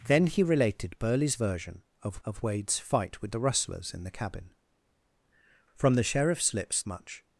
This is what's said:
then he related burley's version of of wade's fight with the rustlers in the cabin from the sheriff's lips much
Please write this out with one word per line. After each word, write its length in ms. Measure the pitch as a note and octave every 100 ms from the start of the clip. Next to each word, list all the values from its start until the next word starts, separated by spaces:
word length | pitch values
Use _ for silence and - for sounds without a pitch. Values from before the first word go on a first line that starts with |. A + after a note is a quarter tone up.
| -
then 200 | D3 F3
he 160 | -
related 540 | F3 D#3 A2+ - F2 -
burley's 380 | A2+ B2+ D3
version 480 | B2 G#2+ F2+ - F2 _ _
of 220 | G#2 -
of 200 | - G2+
wade's 340 | A2+ G#2 G#2 -
fight 420 | - B2+ F#2+ -
with 100 | G2+
the 80 | A2+
rustlers 540 | C3 - - F2+ F2
in 100 | F2
the 80 | F2+
cabin 420 | - G2+ F#2+ F#2 _ _ _ _ _ _ _ _ _ _ _ _
from 220 | - C3+
the 80 | B2
sheriff's 500 | A2 C#3 D3+ E3+ -
lips 300 | G#2 F2+ -
much 420 | G#2 F2+ - - _